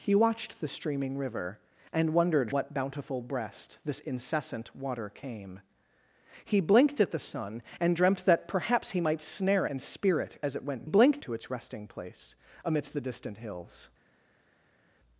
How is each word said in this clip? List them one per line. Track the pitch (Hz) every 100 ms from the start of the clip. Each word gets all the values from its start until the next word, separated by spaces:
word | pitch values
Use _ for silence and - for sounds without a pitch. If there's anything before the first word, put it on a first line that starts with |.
He | -
watched | 202 226 226 - -
the | 151
streaming | - 156 139 135
river, | 139 135 107 90 107 _ _ -
and | 160 160
wondered | 160 175 156 117
what | 139 -
bountiful | 143 120 143 - 131
breast | 123 135 107 - - -
this | 156 135
incessant | - 127 - 156 - 117 113
water | 139 135 120 107
came; | - 135 110 98 92 _ _ _ _ _ _ _ -
he | - 202
blinked | 165 214 285 294
at | 196
the | 151
sun | - 135 104 113 - -
and | 170
dreamt | 165 180 196
that | - 170 -
perhaps | 185 - 240 -
he | 185
might | 165 160
snare | - - 190 196 127
and | 135
spear | - - 196 160
it | 98 -
as | 143 131
it |
went | 135 131
blinked | - 196 269 285
to | -
its | 117 -
resting | 123 - 113 107
place | - 90 - - - _ -
amidst | 165 156 -
the | 147
distant | 127 117 123 104
hills. | 110 90 85 - - _ _ _ _ _ _ _ _ _ _ _ _